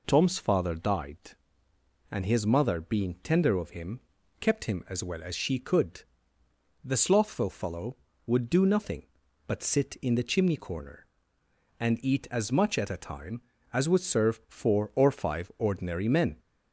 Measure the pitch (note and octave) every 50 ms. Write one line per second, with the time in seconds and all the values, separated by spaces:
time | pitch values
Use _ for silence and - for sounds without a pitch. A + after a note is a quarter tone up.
0 | _ - C#3 C#3+ F3+ F3+ - - - - G2+ F#2 F2+ F2+ E2 D#2+ - G#2+ G2+ F2
1 | D2 D2 D2+ - _ - - _ _ _ _ _ _ _ _ _ _ _ _ _
2 | _ _ A2+ G2+ F2 G2 A#2 A#2 G#2 G#2+ A#2+ C#3+ C#3+ A#2+ F2+ E2 D#2+ _ A2+ G#2+
3 | G2 F2+ F2 - _ - D#3+ F3 D#3+ C3 G2+ F2+ E2 - - F2 E2 F2+ A#2 B2+
4 | _ _ _ _ _ _ _ _ - A3 G#3+ - - - G2+ F2 - - F#2+ F2
5 | G2 F2+ F2 E2 E2 F2 E2+ - - - C3+ B2 - - - F3 A2+ E2 - -
6 | - _ _ _ _ _ _ _ _ _ _ _ _ _ _ _ - B2+ C3 A#2+
7 | - - F#3 G#3 G#3+ - - - A2+ F#2+ - - - E2+ E2 E2+ F#2 A#2+ - _
8 | _ _ _ _ _ - A#2 B2+ A#2+ A#2+ - F#3 F#3+ F#3+ G3+ - - - D#2+ C2
9 | - _ _ _ _ _ _ _ _ - A2 - - - - C#3+ C#3 - - -
10 | - B2+ A#2 A#2+ A#2+ - - F#3+ F#3 F3+ D#3 - - - F2+ D#2 C#2+ C#2 C#2 -
11 | _ _ _ _ _ _ _ _ _ _ _ _ _ _ _ _ A#2 A#2 A#2 A#2
12 | - C3+ C3+ C3+ - - - A#2+ G#2+ - C3 D#3+ G3+ G3+ - - G2+ - F#2+ -
13 | - - - C#2+ D2 E2+ A2+ A#2 _ _ _ _ _ _ - B2+ C#3 D#3+ F3+ F3+
14 | - - - A2+ G#2+ A2+ A2+ - _ _ - - - B2 G#2 G#2 G#2 - _ C3+
15 | C3+ C#3 C3+ - - E2+ D2+ E2 F2 - - - A#2 G#2 G2 F2+ F2+ F2 F2 F#2
16 | G2+ A2+ C3 E3 E3 G2 D#2 - _ _ _ _ _ _